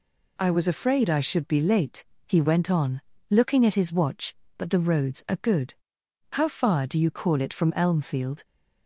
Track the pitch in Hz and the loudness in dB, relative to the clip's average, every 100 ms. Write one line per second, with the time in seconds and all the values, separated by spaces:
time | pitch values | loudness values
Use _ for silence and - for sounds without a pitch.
0 | _ _ _ - 185 170 175 160 247 277 | _ _ _ -4 0 2 0 -2 0 0
1 | 196 151 139 175 147 147 160 220 139 - | 2 0 0 -2 0 0 2 2 0 -6
2 | - - _ 175 147 170 170 180 135 131 | -18 -20 _ 2 4 2 2 0 0 -4
3 | _ - _ 208 240 277 233 202 170 170 | _ -20 _ 2 4 2 2 2 -2 0
4 | 143 - - - - - 175 185 170 156 | -2 -2 -10 -12 -20 -12 -2 0 2 0
5 | 135 131 - 190 240 175 127 - _ _ | 0 -6 -6 -4 0 -2 -2 -10 _ _
6 | _ _ _ - 311 - 233 160 131 160 | _ _ _ -4 -4 0 0 0 0 0
7 | 160 - 180 147 135 - 160 170 175 165 | -2 -2 -2 -2 -2 -2 -2 0 0 0
8 | - 135 127 147 - _ _ _ | -2 -6 -6 -8 -14 _ _ _